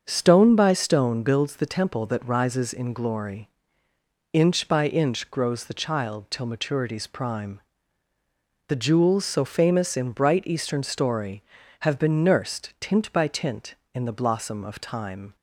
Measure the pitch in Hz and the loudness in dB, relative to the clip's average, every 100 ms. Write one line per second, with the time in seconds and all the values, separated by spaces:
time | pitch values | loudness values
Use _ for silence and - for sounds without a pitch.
0 | - - - 180 226 220 196 185 - 156 | -6 2 8 8 8 8 4 2 2 2
1 | 123 117 113 139 143 - 151 - 185 117 | 2 0 0 0 0 -4 -4 -2 -2 -2
2 | 110 123 123 123 127 127 120 - 123 117 | -4 -4 -2 0 0 -2 -4 -6 -8 -4
3 | 117 110 104 101 110 _ _ _ _ _ | -4 -4 -6 -10 -14 _ _ _ _ _
4 | _ _ _ 160 165 175 - 156 151 160 | _ _ _ 2 4 2 0 0 2 2
5 | 147 113 - - 123 120 - - - 156 | 0 -2 -6 -2 -2 -2 -8 -10 -6 -4
6 | 117 107 98 - 120 113 - 139 120 110 | -4 -8 -10 -8 -6 -6 -4 -4 -4 -6
7 | - - 127 107 104 101 _ _ _ _ | -10 -8 -6 -4 -8 -12 _ _ _ _
8 | _ _ _ _ _ _ _ 135 113 165 | _ _ _ _ _ _ _ -4 2 4
9 | 175 196 - - 135 - 170 180 180 131 | 4 2 0 -2 -2 2 4 2 0 -4
10 | 123 110 139 180 170 165 - 147 131 - | -6 0 2 2 -2 -6 -4 -4 -4 -2
11 | 131 113 101 101 _ - - _ 151 139 | -2 0 -4 -10 _ -20 -20 _ -2 0
12 | 156 156 170 147 - - - _ - 202 | 2 4 4 2 0 -12 -14 _ 0 0
13 | 214 175 151 - 151 113 - - _ 127 | 0 -2 -2 -2 -4 -6 -12 -20 _ -6
14 | 120 110 120 113 - 107 101 - - 117 | -6 -2 -2 -2 -6 -8 -10 -12 -10 -8
15 | 104 95 98 _ | -8 -10 -14 _